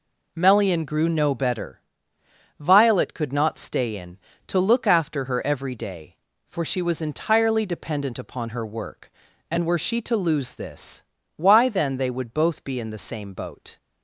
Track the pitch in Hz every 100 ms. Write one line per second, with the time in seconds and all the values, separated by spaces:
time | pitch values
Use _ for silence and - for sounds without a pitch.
0 | _ _ _ - 180 202 202 170 151 151
1 | 165 160 151 123 127 117 82 67 _ _
2 | _ _ _ _ _ _ 147 190 233 196
3 | 147 - 143 143 151 - - 143 120 104
4 | 90 90 _ _ - 185 190 247 220 170
5 | 156 143 131 123 139 139 135 120 107 87
6 | 78 _ _ _ _ - 165 185 175 165
7 | 156 - - 220 226 220 196 170 - 147
8 | 139 120 104 127 117 113 110 110 87 -
9 | - _ _ _ _ 170 170 170 - 233
10 | - 226 175 151 127 - 90 73 - -
11 | _ _ _ - 180 214 254 196 143 131
12 | 131 123 120 151 165 160 - 127 110 107
13 | - 113 101 95 90 73 - - _ _